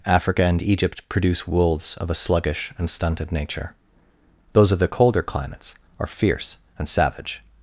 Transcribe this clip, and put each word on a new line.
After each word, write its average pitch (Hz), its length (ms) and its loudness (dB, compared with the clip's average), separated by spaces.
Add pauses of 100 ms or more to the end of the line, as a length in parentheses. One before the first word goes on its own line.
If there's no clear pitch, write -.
Africa 92 380 2
and 87 180 2
Egypt 95 480 0
produce 90 380 0
wolves 85 500 2
of 85 120 -6
a 85 60 -2
sluggish - 640 0
and 85 120 -2
stunted 82 420 -2
nature; - 420 -6 (800)
those 104 180 6
of 90 80 0
the 90 80 2
colder 120 360 2
climates - 520 -8 (240)
are - 80 -4
fierce - 520 -2 (200)
and 76 100 0
savage. - 540 0 (200)